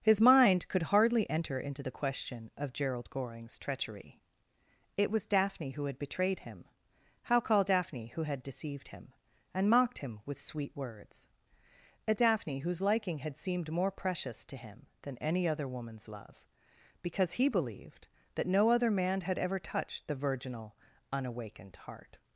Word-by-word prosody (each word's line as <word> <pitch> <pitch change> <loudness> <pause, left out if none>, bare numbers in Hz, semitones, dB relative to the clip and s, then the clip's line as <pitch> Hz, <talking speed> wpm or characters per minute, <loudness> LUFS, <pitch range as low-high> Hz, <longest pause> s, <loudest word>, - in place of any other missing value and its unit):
His 220 -1 +6
mind 240 -6 +8
could 185 -3 0
hardly 215 +5 +4
enter 155 -4 -1
into 140 +1 -5
the 130 - -4
question 125 -4 -3
of 145 -3 -4
Gerald 130 -4 -2
Goring's 115 -3 -5
treachery. - - -5 0.8
It 205 0 +2
was 220 -3 0
Daphne 195 -8 +1
who 145 +1 -4
had 140 -2 -5
betrayed 185 +6 -1
him; - - -13 0.6
how 240 0 +4
call 215 -3 +4
Daphne 180 - 0
who 160 +7 -4
had 145 -4 -3
deceived 140 +1 -4
him, - - -14 0.4
and 190 +2 +2
mocked 245 +1 +5
him 115 -7 -8
with 140 -1 -5
sweet 145 -2 -4
words; 120 -7 -9 0.8
a 215 - +4
Daphne 215 - +3
whose 175 +4 -2
liking 200 -5 +1
had 140 0 -6
seemed 180 -4 -2
more 180 +4 +1
precious 175 - -2
to 135 - -8
him 115 -2 -14 0.2
than 140 -3 -7
any 175 +3 +1
other 155 -3 -1
woman's 115 -4 -8
love, 105 -2 -13 0.6
because 175 0 0
he 255 +8 +4
believed 160 - -3 0.3
that - - -1
no 200 +5 +5
other 240 0 +4
man 190 -2 +1
had 185 +1 -2
ever 190 +1 -1
touched 165 - -5
the 150 - -2
virginal 125 -6 -4 0.4
unawakened 115 -8 -6
heart. - - -14
155 Hz, 165 wpm, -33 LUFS, 130-195 Hz, 0.8 s, mind